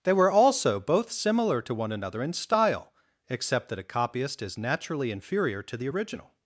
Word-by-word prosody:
They 185 - +4
were 190 0 +6
also 255 - +5
both 205 - +1
similar 215 - +1
to 120 +2 -6
one 110 -1 -4
another 105 +2 -5
in 150 +6 -3
style, 220 +4 +1 0.4
except - - -1
that - - -7
a 95 - -9
copyist 125 +5 -3
is 100 -2 -8
naturally 140 +2 -3
inferior 105 - -2
to 120 - -9
the 125 +3 -6
original. 205 +10 -6
135 Hz, 185 wpm, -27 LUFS, -, 0.4 s, were